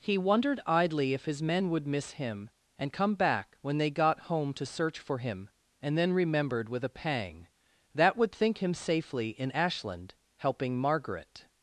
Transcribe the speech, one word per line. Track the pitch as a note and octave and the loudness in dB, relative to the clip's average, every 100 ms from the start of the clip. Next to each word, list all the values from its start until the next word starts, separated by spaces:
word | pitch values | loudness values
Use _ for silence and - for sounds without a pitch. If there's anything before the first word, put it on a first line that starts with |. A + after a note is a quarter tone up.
He | - G3 | 0 0
wondered | F#3 A3 C#4 C4 | 4 4 2 -2
idly | - E3 F3 D#3 C3+ | 2 2 4 2 0
if | C3+ | 0
his | - C#3+ | -2 -2
men | D#3 F3 F#3+ | 0 0 2
would | E3 | 0
miss | C#3+ C#3+ - | 0 -4 -4
him | - B2+ G#2 G#2+ _ _ | -6 -6 -6 -10 _ _
and | - C#3 | -8 -6
come | - G3+ | -2 -2
back | G3 F3 A2+ - _ | 2 2 2 -4 _
when | C#3 D3 | -2 0
they | D3+ | 0
got | D3 D#3 D#3+ | 2 2 2
home | - E3 C#3+ | -2 -2 -2
to | C3+ | -4
search | C#3 - D#3+ - | -6 -2 -4 -4
for | - C3 | -6 -4
him, | A#2+ F#2+ G2 _ _ _ | -4 -6 -10 _ _ _
and | C#3+ | -2
then | D#3 F3 | 0 2
remembered | F3+ E3+ D3+ C#3+ A#2+ A2 | 2 2 2 0 -2 -2
with | B2 | -4
a | B2 | -4
pang | - E3 C3 F#2 D#2+ E2+ _ _ _ _ | -4 -2 -2 -4 -10 -20 _ _ _ _
that | C#3 F3+ A3+ | 4 4 6
would | A3+ | 0
think | - A3 G#3+ | 4 0 2
him | F#3 | -2
safely | F3 - E3 - C3 A2+ | -2 0 0 0 -4 -4
in | A2 C3 | -2 -2
Ashland, | C#3 F3 - G#2 F2 F#2 _ _ _ | 0 0 -2 -6 -8 -12 _ _ _
helping | C#3 B2+ C3 B2+ | -4 -2 -2 0
Margaret. | C3+ D#3 C3 F2 - - - _ | 0 0 -2 -8 -10 -20 -20 _